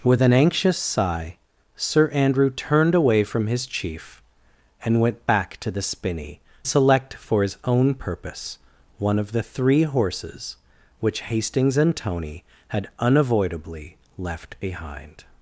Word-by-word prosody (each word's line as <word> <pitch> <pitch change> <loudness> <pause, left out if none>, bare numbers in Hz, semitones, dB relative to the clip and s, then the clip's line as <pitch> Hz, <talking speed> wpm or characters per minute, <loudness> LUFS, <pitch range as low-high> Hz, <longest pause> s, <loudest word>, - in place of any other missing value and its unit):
With 125 0 +4
an 125 -1 +6
anxious 170 +7 +4
sigh, 85 -2 -2 0.4
Sir 155 0 +3
Andrew 135 -1 +3
turned 150 +5 +2
away 120 -11 +4
from 110 +1 -3
his 120 +3 -2
chief 80 -9 -8 0.6
and 115 0 +2
went 115 -2 -1
back - - +1
to - - -5
the 100 +1 -6
spinney 80 -6 -5 0.2
select 135 0 +3
for 105 -3 -1
his 100 -1 -4
own 125 +2 +3
purpose 135 - -9 0.4
one 105 +1 0
of 105 0 -6
the 115 -2 -1
three 135 +4 +2
horses 120 - -3 0.4
which 110 -2 -2
Hastings 130 +5 0
and 160 +2 +3
Tony 85 -1 -7 0.2
had - - -4
unavoidably 100 - 0 0.2
left 85 -3 -9
behind. 80 -5 -11
115 Hz, 135 wpm, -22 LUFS, 90-135 Hz, 0.6 s, an